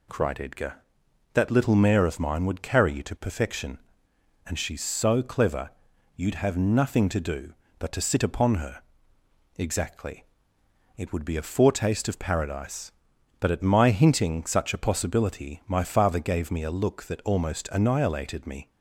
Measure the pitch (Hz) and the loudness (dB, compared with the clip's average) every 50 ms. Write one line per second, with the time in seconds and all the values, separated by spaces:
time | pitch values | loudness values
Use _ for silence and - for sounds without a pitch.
0 | _ _ - - 80 71 67 - 71 69 - - 78 67 - - _ _ _ _ | _ _ -4 -2 -2 -2 -2 -6 -8 -10 -8 -8 -8 -8 -8 -14 _ _ _ _
1 | _ _ _ _ _ _ _ 123 110 - 117 123 117 117 107 101 101 104 107 104 | _ _ _ _ _ _ _ 0 2 4 4 2 4 6 6 6 6 6 6 6
2 | 90 82 - - 82 73 76 82 90 95 92 - - - - 131 107 82 73 76 | 4 2 0 -2 -2 -2 0 -2 -2 -2 -4 -4 -6 2 4 4 4 4 0 -4
3 | - - - _ - 101 - - 117 - - - - 69 64 - _ _ _ _ | -10 -12 -12 _ -10 -10 -2 -2 -2 -2 -2 -10 -10 -10 -12 -14 _ _ _ _
4 | _ _ _ _ _ _ _ _ _ - 85 - - - 78 76 - - - - | _ _ _ _ _ _ _ _ _ -10 -8 -8 -6 -8 -8 -8 -8 -8 -4 0
5 | - 110 113 127 127 - - - 117 90 71 65 67 - _ _ _ _ _ _ | 2 2 2 2 0 -2 0 2 2 2 2 -4 -8 -10 _ _ _ _ _ _
6 | _ _ _ - 87 101 95 - 104 101 85 90 92 98 110 127 139 131 - 127 | _ _ _ -4 -2 -2 -2 -2 -4 -2 0 0 0 2 2 2 2 2 2 2
7 | 104 90 - 101 85 87 78 67 69 78 - _ _ _ _ _ - 82 - 92 | 2 2 0 -2 -4 -4 -6 -6 -8 -14 -20 _ _ _ _ _ -8 -6 -6 -4
8 | - - - 131 - 90 - - 120 120 113 85 73 67 65 - _ _ _ _ | -2 0 0 0 0 0 0 0 0 2 2 0 -4 -8 -12 -16 _ _ _ _
9 | _ _ _ _ _ _ _ _ _ _ _ - 92 80 - - 80 - _ - | _ _ _ _ _ _ _ _ _ _ _ -8 -6 -4 -4 -4 -6 -6 _ -14
10 | - 73 71 - _ _ _ _ _ _ _ _ _ _ _ _ _ _ _ - | -12 -12 -12 -14 _ _ _ _ _ _ _ _ _ _ _ _ _ _ _ -12
11 | 92 - - 85 78 82 82 78 - - - - 147 135 - - - 104 110 - | -8 -6 -6 -6 -4 -4 -4 -4 -4 -4 4 6 6 6 6 4 0 0 0 -2
12 | - - 101 - - 92 90 80 76 71 69 69 71 - - - - - _ _ | -4 -8 -8 -6 -4 -2 -2 -2 -2 -4 -6 -10 -12 -12 -14 -16 -16 -18 _ _
13 | _ _ _ _ _ _ _ _ - 87 85 80 92 98 101 107 117 127 110 92 | _ _ _ _ _ _ _ _ -2 -2 0 0 2 4 6 6 6 6 6 6
14 | 139 160 139 - 104 82 80 82 - - - 98 - - - - - 113 90 - | 6 6 6 4 0 -2 -2 -4 -6 0 0 0 0 0 -8 -2 -2 -2 -2 -2
15 | - 90 85 117 110 95 - - 71 69 73 - _ - 92 92 87 - - 113 | -4 0 0 0 0 0 -4 -6 -12 -12 -12 -14 _ -2 -2 -2 -2 2 2 4
16 | 104 98 82 87 78 - 90 87 82 - 87 82 78 80 85 95 104 95 - - | 4 4 2 0 -2 0 -2 -2 -2 -2 -4 -4 -4 -4 -2 -2 -2 -2 -2 -6
17 | - - 110 - _ 107 101 92 82 80 80 - - - - 95 104 120 127 147 | -10 -10 -10 -6 _ 0 0 0 0 -2 -4 -6 -10 -4 0 0 2 2 2 2
18 | 143 95 76 71 71 - - 76 - 76 67 69 - _ _ _ | 0 0 -2 -4 -6 -6 -8 -10 -10 -10 -12 -12 -14 _ _ _